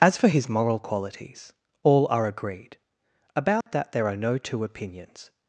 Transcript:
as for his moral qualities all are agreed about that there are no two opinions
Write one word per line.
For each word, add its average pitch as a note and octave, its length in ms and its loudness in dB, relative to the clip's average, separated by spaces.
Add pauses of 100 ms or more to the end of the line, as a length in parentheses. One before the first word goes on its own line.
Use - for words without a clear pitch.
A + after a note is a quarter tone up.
as F#3 140 4
for A#3 120 4
his D3 200 2
moral A2+ 320 0
qualities - 720 -8 (300)
all C#3+ 260 6
are A#2 180 0
agreed G2+ 520 -8 (580)
about G3 360 0
that - 200 -4
there A2 160 0
are G2+ 80 -2
no A#2 220 -2
two A2+ 260 -6
opinions F#2 680 -14 (180)